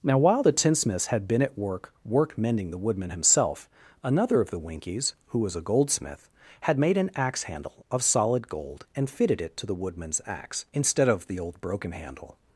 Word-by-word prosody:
Now 135 Hz, -2 st, +4 dB
while 190 Hz, -, +5 dB
the -, -, +6 dB
tinsmiths 150 Hz, -, +3 dB
had 110 Hz, -5 st, -2 dB
been 115 Hz, +6 st, +2 dB
at 135 Hz, -7 st, -2 dB
work 95 Hz, -2 st, -6 dB
work 145 Hz, +7 st, +1 dB
mending 110 Hz, -5 st, -1 dB
the 90 Hz, -, -9 dB
Woodman 95 Hz, -2 st, -3 dB
himself, 85 Hz, -3 st, +5 dB, 0.4 s
another -, -, +3 dB
of -, -, -8 dB
the -, -, -6 dB
Winkies, 85 Hz, -, -4 dB
who 120 Hz, -, -3 dB
was 100 Hz, -6 st, -2 dB
a 85 Hz, -, -7 dB
goldsmith, 80 Hz, -, 0 dB, 0.3 s
had -, -, +1 dB
made 180 Hz, +7 st, +3 dB
an 190 Hz, 0 st, 0 dB
axe 130 Hz, -3 st, -2 dB
handle 75 Hz, -3 st, -12 dB
of 125 Hz, 0 st, -1 dB
solid 115 Hz, 0 st, +3 dB
gold -, -, -11 dB
and 135 Hz, -1 st, -2 dB
fitted 235 Hz, +11 st, 0 dB
it 80 Hz, 0 st, -9 dB
to -, -, -7 dB
the 100 Hz, -, -4 dB
Woodman's 85 Hz, -4 st, -4 dB
axe, -, -, -7 dB
instead 140 Hz, -1 st, +3 dB
of 95 Hz, -7 st, +1 dB
the 95 Hz, -2 st, -6 dB
old 85 Hz, +1 st, -9 dB
broken 90 Hz, -4 st, -6 dB
handle. 80 Hz, -2 st, -14 dB
110 Hz, 200 wpm, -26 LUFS, 90-135 Hz, 0.4 s, the